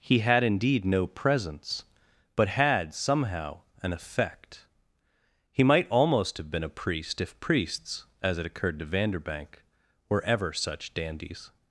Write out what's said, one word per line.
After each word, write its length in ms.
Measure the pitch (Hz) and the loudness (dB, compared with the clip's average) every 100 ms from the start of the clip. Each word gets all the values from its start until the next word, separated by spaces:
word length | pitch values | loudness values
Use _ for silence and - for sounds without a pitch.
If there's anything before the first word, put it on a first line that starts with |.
He 160 | - 123 | 2 2
had 240 | 113 120 | 4 4
indeed 400 | 120 98 123 131 | 4 2 2 0
no 220 | 95 95 | 2 2
presence 760 | 90 - 135 139 87 73 - - - _ _ _ _ | 0 -2 0 0 -2 -10 -10 -12 -12 _ _ _ _
but 120 | - 101 | 2 2
had 480 | 131 143 117 80 | 4 2 2 -2
somehow 640 | - - 147 120 87 76 - _ _ | -4 0 0 0 -4 -6 -10 _ _
an 100 | 90 | -4
effect. 720 | 87 - - 104 - - - _ _ _ _ _ _ _ _ _ | -4 -4 -2 -2 -4 -20 -20 _ _ _ _ _ _ _ _ _
He 120 | - | 2
might 240 | 131 156 - | 6 6 4
almost 480 | 117 160 127 95 - | 4 6 4 0 -6
have 100 | 78 | -6
been 140 | 80 | -4
a 120 | 80 | -4
priest 460 | - - 80 80 - | -4 -2 -2 -4 -4
if 180 | 92 - | -6 -6
priests, 680 | - 156 87 - - - - _ | 0 0 0 -6 -10 -12 -14 _
as 200 | 95 85 | -2 -2
it 80 | 82 | -4
occurred 320 | - 92 76 | -4 -4 -4
to 60 | |
Vanderbank, 800 | 78 92 107 92 78 76 - - _ _ _ _ _ | -4 0 0 -2 -6 -8 -10 -20 _ _ _ _ _
were 140 | 104 | 0
ever 300 | - 113 90 | 2 0 0
such 420 | - - 73 - | -4 -6 -6 -8
dandies. 560 | - 80 80 - - - _ _ | -6 -6 -6 -10 -12 -16 _ _